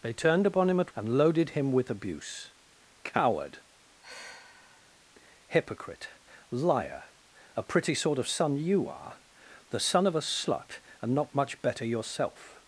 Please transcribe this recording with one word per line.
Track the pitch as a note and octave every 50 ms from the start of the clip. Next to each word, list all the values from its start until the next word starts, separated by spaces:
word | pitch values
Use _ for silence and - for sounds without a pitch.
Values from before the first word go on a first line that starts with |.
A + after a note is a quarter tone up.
They | - A#2+ A#2
turned | - - D#3+ D#3+ F#3 G3+
upon | G3+ F#3+ F#3+ F#3 F#3
him | F#3 F3+
at | F3 - -
and | A2+ G#2 A2 A#2+
loaded | C3+ D3 E3 D#3+ E3 D#3+ C3
him | - D3+ C#3 C#3
with | B2+ C3 B2 -
abuse: | - G2+ - F#2+ D#2+ D2 - - - - - - - - - - - - - - - - -
"Coward! | - - - D#3 B2 G2+ D2+ C#2+ D2 - - - _ - _ - _ - _ - - - - - - - - - - - - - - - - - - - - _ _ _ - - - - - -
Hypocrite! | - - E3 - - - - - - E2 - - - - - _ - - - - -
Liar! | A#2+ B2 D3+ F3 D3 A#2+ E2 C2+ C#2 C#2 - - - - _ _ _ - - - -
A | - G#2
pretty | - - F3 - - D#3
sort | - - D#3+ D3 C3
of | A2+
son | - - - E3+ D3 C#3
you | C#3 D#3 F3 G3+ F#3 A2 -
are! | C2+ C#2 - - - - - - - - - - - - - _
The | - -
son | - - - F3+ F#3+
of | G3 D#3+
a | D#3
slut | D3 - - - - - B2 - - - - - - - - -
and | - A2+ C3
not | C#3+ D3+ - -
much | C#3+ C#3 B2 - -
better | - B2 A#2 - A#2+
yourself!" | A2+ A#2 A2+ G#2+ - - - C3+ - - - - - - - -